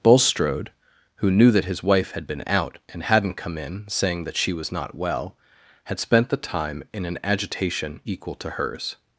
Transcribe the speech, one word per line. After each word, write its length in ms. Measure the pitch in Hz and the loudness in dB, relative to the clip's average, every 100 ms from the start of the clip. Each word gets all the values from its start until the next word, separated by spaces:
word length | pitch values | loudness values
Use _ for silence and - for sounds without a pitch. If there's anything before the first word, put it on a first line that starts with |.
Bulstrode, 680 | 113 123 - - 76 69 - _ _ _ _ | 8 8 6 0 -2 -2 -8 _ _ _ _
who 140 | _ 98 | _ 2
knew 220 | 95 120 | 6 8
that 140 | 104 | 6
his 180 | 87 90 | 0 -4
wife 280 | 92 98 92 | 2 2 2
had 140 | 85 | -8
been 180 | 76 73 - | -8 -8 0
out 300 | 98 73 - - | 0 0 -8 -14
and 140 | 85 | -10
hadn't 320 | - 110 101 | 2 2 2
come 220 | - 87 80 | -6 -8 -8
in 280 | 71 95 104 | -6 -8 -6
saying 360 | - 95 87 | -2 0 -2
that 140 | 80 - | -4 -4
she 160 | - | -2
was 180 | 85 78 | -2 -4
not 240 | 87 71 | -6 -6
well, 400 | - 87 67 85 _ _ _ _ _ | -4 -4 -2 -6 _ _ _ _ _
had 160 | - 101 | -8 -6
spent 300 | - 113 117 | 4 4 4
the 80 | - | -4
time 460 | - 85 76 76 - | -4 -4 -4 -6 -10
in 120 | 104 90 | -6 -6
an 140 | 87 | -4
agitation 760 | 98 101 98 - 92 - 76 76 - | -2 -2 -2 -2 -2 -2 -8 -8 -8
equal 300 | 92 - 71 | -6 -8 -8
to 160 | 80 | -8
hers. 440 | - 67 - - - _ | -4 -6 -6 -12 -14 _